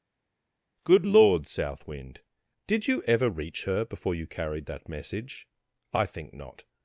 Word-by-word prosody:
Good 375 +2 +6
Lord, 200 - +6
South 70 0 -3
Wind, 70 -4 -12 0.5
did 215 +1 0
you 260 - +1
ever 115 +2 +3
reach 80 -5 -7
her 95 +3 -1
before 95 -4 -4
you 80 -1 -7
carried 75 -3 -6
that - - -10
message? 110 +7 -8 0.5
I - - +2
think - - -12
not! - - -15
95 Hz, 150 wpm, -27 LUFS, -, 0.5 s, Good